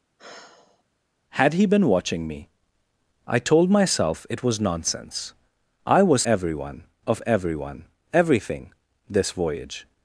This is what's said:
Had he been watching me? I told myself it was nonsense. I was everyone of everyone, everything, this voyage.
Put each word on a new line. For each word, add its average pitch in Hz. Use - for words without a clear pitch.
Had 143
he 202
been 196
watching 90
me? 76
I 120
told 170
myself 170
it -
was 113
nonsense. 92
I 156
was 160
everyone 80
of 117
everyone, 80
everything, 127
this 101
voyage. 76